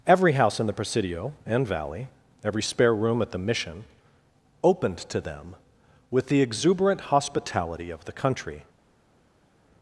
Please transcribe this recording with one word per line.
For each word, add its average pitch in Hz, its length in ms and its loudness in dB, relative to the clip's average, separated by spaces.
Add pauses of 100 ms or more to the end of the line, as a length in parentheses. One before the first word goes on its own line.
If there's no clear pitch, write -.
Every 185 240 6
house 127 280 2
in 117 60 0
the 104 80 -2
Presidio 98 600 -4 (120)
and 120 220 0
valley, 85 400 -6 (360)
every 107 200 -2
spare 117 320 4
room 113 260 0
at 101 100 -2
the 95 60 -8
Mission, 92 480 -6 (760)
opened 131 340 2
to - 240 -6
them 80 340 -14 (540)
with 127 160 0
the 139 160 2
exuberant 175 600 0
hospitality 87 920 -2
of 82 140 -14
the - 60 -12
country. 82 520 -4 (1200)